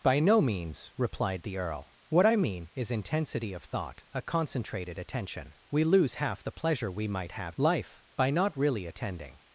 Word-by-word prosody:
"By 130 +2 +6
no 210 +8 +7
means!" 90 - -2
replied 95 -2 -1
the 95 -2 -6
Earl. 80 -6 -5 0.2
"What 180 +5 +7
I 225 +1 +7
mean 95 - 0
is 125 -2 -3
intensity 115 -1 -2
of 90 - -10
thought - - -6
a - - -2
concentrated 120 - -3
attention. - - -6 0.2
We 150 +2 +3
lose 165 -3 +5
half 145 -2 -2
the - - -5
pleasure 150 -11 -1
we 105 +3 -3
might 95 -4 -4
have 85 -6 -7
Life, - - +1
by 130 0 +4
not 175 +1 +2
really 130 -10 +1
attending. 80 -5 -8
115 Hz, 180 wpm, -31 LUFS, -, 0.2 s, no